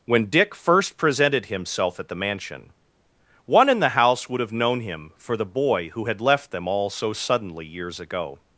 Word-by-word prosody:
When 115 -4 +2
Dick 200 +5 +4
first 190 +3 +2
presented 145 -7 +2
himself 90 -1 -4
at - - -10
the - - -9
mansion, 100 0 -6 0.7
one 260 - +6
in 255 -5 +4
the - - +4
house 125 0 +3
would 125 0 -4
have 115 -3 -4
known 120 +2 0
him 80 -8 -11
for 120 - -5
the 110 - -4
boy 90 - -1
who 110 -2 -8
had 110 -2 -4
left 140 +2 +2
them 90 - -8
all 100 +2 -1
so 110 +2 -4
suddenly 100 -8 -3
years 85 +1 -10
ago. 70 - -8
115 Hz, 195 wpm, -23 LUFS, 90-130 Hz, 0.7 s, one